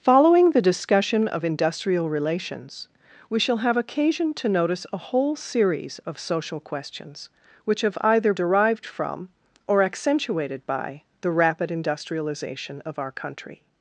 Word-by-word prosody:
Following 330 Hz, +7 st, +8 dB
the 255 Hz, -8 st, +4 dB
discussion 200 Hz, +4 st, +3 dB
of 170 Hz, -4 st, -5 dB
industrial 165 Hz, +1 st, 0 dB
relations, 155 Hz, +4 st, -5 dB, 0.4 s
we 225 Hz, -, -1 dB
shall 235 Hz, +2 st, +2 dB
have 235 Hz, +1 st, +1 dB
occasion 305 Hz, +6 st, 0 dB
to 245 Hz, -6 st, -3 dB
notice 180 Hz, -1 st, 0 dB
a 200 Hz, -, -5 dB
whole 260 Hz, -, 0 dB
series 220 Hz, -, -1 dB
of 150 Hz, -, -8 dB
social 165 Hz, -1 st, -4 dB
questions 145 Hz, 0 st, -11 dB, 0.4 s
which 215 Hz, 0 st, 0 dB
have 215 Hz, -4 st, -1 dB
either 220 Hz, -1 st, +4 dB
derived 200 Hz, +5 st, +2 dB
from, 180 Hz, +1 st, -7 dB, 0.4 s
or 200 Hz, -1 st, +5 dB
accentuated 185 Hz, -, -2 dB
by, 135 Hz, +2 st, -5 dB, 0.2 s
the 180 Hz, -, -1 dB
rapid 165 Hz, 0 st, +2 dB
industrialization 150 Hz, -3 st, -5 dB
of 155 Hz, -1 st, -9 dB
our 135 Hz, -2 st, -5 dB
country. -, -, -11 dB
185 Hz, 140 wpm, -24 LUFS, 160-225 Hz, 0.4 s, Following